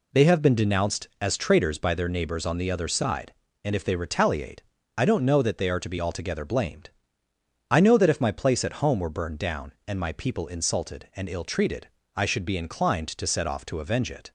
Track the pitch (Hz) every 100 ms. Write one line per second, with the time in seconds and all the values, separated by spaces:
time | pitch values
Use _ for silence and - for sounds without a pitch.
0 | _ 135 147 170 147 113 104 95 104 -
1 | - _ 98 - - 190 82 76 87 85
2 | 87 90 80 82 85 85 90 87 82 -
3 | 135 71 - _ _ _ 104 101 - 90
4 | 87 - 208 82 64 - _ _ _ -
5 | 143 214 127 143 117 92 92 90 87 87
6 | 85 82 85 80 76 123 87 78 - _
7 | _ _ _ _ _ _ _ 143 202 233
8 | 180 143 117 - 135 123 85 - 147 113
9 | 85 78 82 76 92 76 71 _ - 101
10 | 82 80 131 - 82 85 - 95 82 69
11 | - - 98 90 82 - 202 64 - _
12 | _ - 101 113 92 92 82 - 180 92
13 | 80 - 92 - 80 69 - 82 76 120
14 | 113 71 -